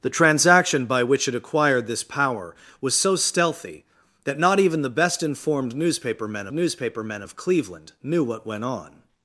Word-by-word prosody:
The - - -3
transaction 165 -1 +5
by 125 0 +1
which 135 +3 +1
it 135 - -3
acquired 130 -2 +1
this 115 -1 -4
power 135 -6 -3 0.2
was 130 -1 0
so 190 +7 +4
stealthy 170 - -1 0.4
that 140 +1 -5
not 185 +4 +4
even 175 -5 +2
the 135 - -3
best 175 +6 0
informed 140 -4 -3
newspaper 155 -8 -3
men 105 -2 -8
newspaper 160 -8 -3
men 105 -2 -9
of 95 - -16
Cleveland 90 - -3
knew 160 +4 -1
what 110 -3 -7
went 110 +1 -8
on. 125 0 -9
140 Hz, 175 wpm, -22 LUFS, 120-165 Hz, 0.4 s, transaction